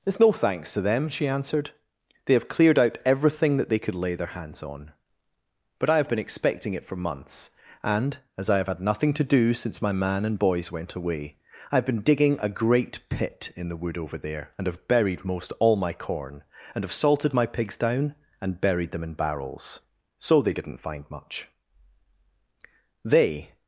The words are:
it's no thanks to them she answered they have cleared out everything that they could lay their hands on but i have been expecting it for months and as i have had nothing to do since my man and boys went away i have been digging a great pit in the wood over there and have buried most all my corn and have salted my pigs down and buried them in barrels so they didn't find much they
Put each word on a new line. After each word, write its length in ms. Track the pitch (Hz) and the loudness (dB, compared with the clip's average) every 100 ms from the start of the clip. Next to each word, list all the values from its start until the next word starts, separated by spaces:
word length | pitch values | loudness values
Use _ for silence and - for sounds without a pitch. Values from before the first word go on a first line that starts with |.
it's 140 | - 185 | -2 4
no 120 | 226 | 4
thanks 420 | - 107 90 - | 6 0 0 -2
to 80 | 107 | -2
them 280 | 95 117 151 | 0 0 0
she 180 | - 143 | -2 -2
answered 440 | 135 135 156 147 _ _ _ _ _ | 0 0 -2 -4 _ _ _ _ _
they 80 | - | 2
have 140 | 127 - | 2 2
cleared 320 | - 160 139 | 4 6 8
out 180 | 120 - | 4 2
everything 520 | 131 135 151 147 151 139 | 2 4 2 4 2 2
that 120 | - | 2
they 100 | 110 | 0
could 160 | - | 0
lay 200 | 90 90 | -2 -4
their 200 | 85 85 | -2 -6
hands 280 | 90 78 76 | -6 -10 -10
on 300 | 73 71 76 _ _ _ _ _ _ _ _ _ | -10 -12 -14 _ _ _ _ _ _ _ _ _
but 120 | 135 | 2
i 80 | 160 | 2
have 120 | 139 | 2
been 100 | 110 | -2
expecting 540 | - - 147 - 104 | 0 0 0 0 -4
it 120 | 95 | -4
for 100 | - | -6
months 560 | 92 87 69 69 - - _ - - | -6 -4 -6 -6 -6 -6 _ -20 -6
and 360 | 107 104 135 - _ - | -2 0 0 -6 _ -4
as 120 | 98 | 0
i 80 | 98 | 2
have 100 | 95 | 0
had 120 | 90 | -2
nothing 340 | 98 104 151 | -2 0 0
to 100 | 147 | 0
do 300 | 135 139 117 | 2 4 4
since 280 | 117 117 - | 2 -2 -2
my 100 | 107 | -2
man 340 | 95 95 98 | 0 0 0
and 140 | 110 104 | -2 0
boys 320 | 98 87 85 | 0 0 -4
went 240 | 85 87 | -8 -8
away 420 | 92 87 78 73 _ _ - - | -6 -4 -4 -8 _ _ -20 -2
i 40 | |
have 100 | 139 | 0
been 160 | 131 117 | 0 0
digging 380 | 104 147 147 143 | 2 4 4 2
a 100 | 104 | -2
great 580 | 92 113 123 - - _ | 0 2 2 2 -10 _
pit 420 | 104 107 - - | -4 -4 -2 -6
in 140 | - 87 | -4 -8
the 60 | |
wood 220 | 85 85 85 | -6 -6 -6
over 200 | 78 78 | -8 -8
there 340 | 78 78 73 - | -8 -8 -10 -6
and 80 | |
have 220 | 92 87 - | -6 -6 0
buried 380 | 123 101 90 | 2 2 -2
most 280 | 95 92 - - | -4 -6 -6 2
all 160 | 113 | 2
my 180 | 104 90 | 4 0
corn 500 | 85 - 82 67 71 _ - - | -6 -6 -6 -6 -14 _ -20 -10
and 100 | 113 | -8
have 100 | 95 | -2
salted 400 | - 147 147 147 | 2 4 2 2
my 120 | 127 | 0
pigs 300 | 117 - 110 | -2 -2 -4
down 400 | - 117 123 147 - _ _ | -2 -2 -2 -4 -6 _ _
and 220 | 95 87 | -6 -2
buried 300 | 98 90 85 | 0 0 -2
them 120 | 85 | -6
in 120 | 82 | -8
barrels 680 | 80 78 73 67 69 - - _ _ _ _ | -4 -4 -4 -8 -8 -6 -8 _ _ _ _
so 240 | - 156 | 4 4
they 120 | 104 | 4
didn't 300 | 82 78 62 | -2 -8 -10
find 280 | 80 76 71 | -10 -10 -12
much 380 | 73 _ - - _ _ _ _ _ _ _ _ _ _ _ _ _ _ _ | -16 _ -12 -12 _ _ _ _ _ _ _ _ _ _ _ _ _ _ _
they 480 | 113 151 113 76 - _ | 2 4 4 -2 -12 _